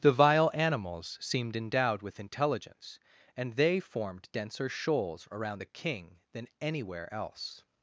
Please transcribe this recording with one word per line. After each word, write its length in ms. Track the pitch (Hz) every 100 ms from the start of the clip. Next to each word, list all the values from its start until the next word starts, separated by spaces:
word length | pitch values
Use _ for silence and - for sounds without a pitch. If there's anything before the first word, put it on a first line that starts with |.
The 100 | 147
vile 380 | 123 147 156 160
animals 640 | 156 160 135 92 85 - -
seemed 340 | - 127 117
endowed 460 | 113 113 131 127 104
with 180 | 101 -
intelligence, 800 | 101 - 147 120 - - - - _ - _ -
and 180 | 127
they 240 | 113 156 185
formed 500 | - 117 101 92 -
denser 360 | 113 107 - 131
shoals 600 | - - 147 92 80 -
around 280 | 104 107 101
the 80 |
King 540 | 95 - 170 110 82 85 _
than 160 | 120 120 _
anywhere 520 | 151 156 98 87 85
else. 520 | 107 87 - - - _ _